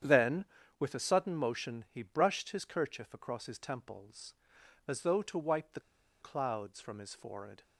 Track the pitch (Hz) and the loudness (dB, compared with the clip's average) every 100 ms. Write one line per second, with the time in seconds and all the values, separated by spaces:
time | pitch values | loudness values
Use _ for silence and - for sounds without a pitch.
0 | 143 139 117 165 - - - _ 139 131 | 10 8 8 0 -6 -16 -20 _ -4 -2
1 | - 185 190 165 123 117 - 117 104 127 | 4 4 4 -2 -2 -2 -6 -8 -10 -12
2 | 107 151 190 - - 190 - 175 143 - | -6 4 4 4 -6 -8 -4 -2 -2 -4
3 | 113 - - 120 - 110 - 127 - 101 | -14 -12 -8 -8 -8 -10 -8 -8 -8 -14
4 | 101 - - _ _ - - - - 135 | -14 -18 -20 _ _ -20 -20 -14 -6 -2
5 | 170 190 202 180 151 156 - - _ _ | 2 2 0 -4 0 -2 -2 -14 _ _
6 | _ _ - 147 131 110 101 - - 104 | _ _ -8 -4 -2 -2 -6 -12 -12 -12
7 | 101 - 113 101 101 101 _ | -12 -14 -12 -10 -12 -16 _